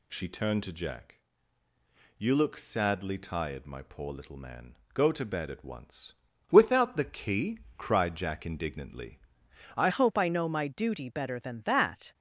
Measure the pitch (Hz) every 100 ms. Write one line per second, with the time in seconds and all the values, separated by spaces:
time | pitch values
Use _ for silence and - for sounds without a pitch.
0 | _ - 90 - 107 107 95 82 82 60
1 | - _ _ _ _ _ _ _ _ _
2 | - _ 107 139 147 - - 113 104 98
3 | 98 95 - 87 78 67 69 67 - -
4 | 71 69 69 69 65 60 60 - _ -
5 | 151 156 117 92 73 67 67 62 - -
6 | - - _ _ _ 185 226 254 240 165
7 | 139 - - 101 180 226 - - - 95
8 | 87 80 87 78 85 80 80 69 69 60
9 | 58 - - _ _ - - - 170 185
10 | 247 208 180 170 165 156 147 135 226 196
11 | 127 - 131 123 127 117 107 262 127 104
12 | - _